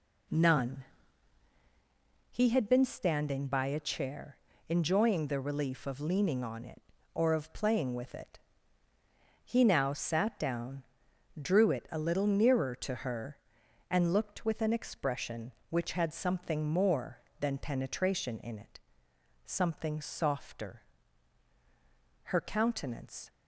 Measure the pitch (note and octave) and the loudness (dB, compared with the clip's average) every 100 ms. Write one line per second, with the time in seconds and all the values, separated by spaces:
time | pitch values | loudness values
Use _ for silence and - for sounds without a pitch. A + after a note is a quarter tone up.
0 | _ _ _ D#3 E3+ D3 B2 C3+ - _ | _ _ _ 2 4 4 2 -6 -14 _
1 | _ _ _ _ _ _ _ _ _ _ | _ _ _ _ _ _ _ _ _ _
2 | _ _ _ - B3 B3+ G3+ C4 C4 - | _ _ _ 2 4 4 4 4 4 0
3 | F3 D3+ D3 C#3 C#3 C3+ C3+ D3 - - | 0 0 -2 -2 -2 -2 0 -4 -4 -4
4 | C3 D3 C3+ - _ _ - F3 D3+ F#3+ | -4 -6 -14 -18 _ _ -2 0 2 4
5 | A3+ F3+ D3 C#3 C3+ C#3+ C#3 B2+ C#3 C3 | 4 2 0 -2 -2 -2 -2 -2 -6 -4
6 | D3+ F#3 G3+ B2+ A#2+ A2+ A2+ - _ _ | -2 0 0 0 -4 -8 -12 -16 _ _
7 | _ - E3 D#3+ D3+ - G#3 A3 C3 B2 | _ -2 0 0 -2 -2 0 2 0 -4
8 | B2 - - - _ _ _ _ _ _ | -6 -12 -14 -18 _ _ _ _ _ _
9 | _ _ _ _ - B3 A#3+ D#3 C#3 D3 | _ _ _ _ -2 4 6 6 2 -2
10 | - D#3+ G#3+ - C#3+ A#2+ A#2+ C3+ - _ | -2 0 0 -2 -4 -2 -6 -10 -14 _
11 | _ _ _ - C#3 G3 A3 B2+ - D#3 | _ _ _ -12 2 6 6 2 -2 -4
12 | D#3 F3+ G#3 G3+ A#3 B3 C3+ B2 - B2 | 0 2 2 6 6 4 2 -4 -6 -4
13 | C3+ A#2+ B2+ - _ _ _ _ _ F3+ | -4 -4 -8 -12 _ _ _ _ _ 2
14 | E3+ F#3+ - - A3+ G#3+ A3 A3+ - - | 4 2 0 -4 -4 0 0 0 -4 -6
15 | C3+ B2 - A#2 A#2 - _ E3 - F3+ | -4 -4 -6 -8 -10 -14 _ -2 0 -2
16 | E3 - F#3 F#3 - D3+ D3+ E3 G3 C#3 | -2 -2 -2 -2 -2 -2 0 2 2 2
17 | A2+ A#2 _ _ C#3+ C#3 - C3+ C3+ - | -2 -12 _ _ -2 -2 -2 -2 -2 -2
18 | F#3 F#3+ - A2+ A#2 G#2+ - - _ _ | 0 0 -4 -8 -8 -10 -12 -20 _ _
19 | _ _ _ _ - - F3 - D#3 D3+ | _ _ _ _ -12 -2 -2 -2 -6 -6
20 | - - D#3 C#3+ - - G2+ - _ _ | -8 -2 -2 -2 -8 -10 -10 -10 _ _
21 | _ _ _ _ _ _ _ _ _ _ | _ _ _ _ _ _ _ _ _ _
22 | _ _ - F3 - G#3 A#3 A#3 C#3+ A#2 | _ _ -4 -2 -2 0 0 0 -6 -8
23 | - - - _ | -12 -16 -16 _